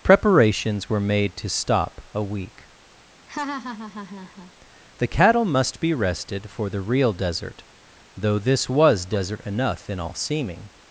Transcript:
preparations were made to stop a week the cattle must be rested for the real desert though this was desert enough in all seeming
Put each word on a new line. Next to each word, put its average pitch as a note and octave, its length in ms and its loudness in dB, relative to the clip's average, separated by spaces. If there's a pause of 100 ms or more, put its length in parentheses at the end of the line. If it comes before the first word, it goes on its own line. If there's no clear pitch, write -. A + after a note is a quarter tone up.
preparations A#2+ 840 4
were G#2+ 100 0
made G#2 380 2
to G2+ 120 -8
stop - 520 -2 (120)
a G#2+ 100 -4
week G2 440 -8 (2250)
the B2+ 80 0
cattle A3+ 380 4
must C3 340 0
be E3 120 0
rested G2 560 -2
for G#2 220 -6
the G2 120 -4
real A#2 320 2
desert F2+ 500 -4 (520)
though G#2 220 0
this B2+ 320 0
was B2+ 360 4
desert G2 380 -4
enough G#2 460 -4
in F#2+ 80 -4
all E2 160 -6
seeming G#2 560 -6 (200)